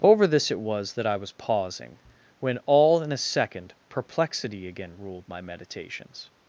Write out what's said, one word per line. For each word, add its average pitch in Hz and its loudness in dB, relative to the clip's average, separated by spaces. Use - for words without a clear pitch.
Over 208 8
this 151 2
it 98 -2
was 104 -6
that 113 -4
I 104 0
was 98 -10
pausing 92 -6
when, 127 -2
all 151 6
in 151 -6
a 135 -2
second, 98 -4
perplexity 120 -6
again 90 -12
ruled 95 -12
my 90 -12
meditations. - -14